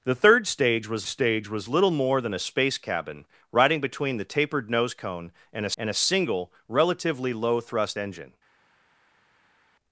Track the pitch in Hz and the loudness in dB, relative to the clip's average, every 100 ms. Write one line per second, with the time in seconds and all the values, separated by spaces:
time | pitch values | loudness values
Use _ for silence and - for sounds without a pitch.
0 | 127 127 208 240 208 - 127 113 107 113 | -2 6 8 6 2 0 2 2 -2 -6
1 | - - 120 110 101 107 101 151 196 156 | -6 0 0 0 -2 -8 -2 2 2 2
2 | 131 135 117 92 - - 135 - - 87 | 2 0 0 -4 -4 0 0 -2 -4 -4
3 | 76 73 - _ _ 113 135 156 135 - | -4 -12 -18 _ _ 4 4 4 -2 -4
4 | 139 120 98 147 147 147 110 117 120 - | -4 -2 -2 -2 0 -2 0 0 0 -4
5 | 101 87 85 _ _ 107 104 - 110 101 | -8 -8 -10 _ _ -6 -4 -4 -4 -2
6 | - 190 156 92 90 _ - 120 170 175 | 0 0 0 -2 -6 _ -4 0 2 0
7 | 170 135 127 110 117 120 - 117 104 104 | -4 -2 -4 -2 -2 -2 -2 -2 -2 -4
8 | 101 85 67 _ _ _ _ _ _ _ | -8 -10 -16 _ _ _ _ _ _ _
9 | _ _ _ _ _ _ _ _ _ | _ _ _ _ _ _ _ _ _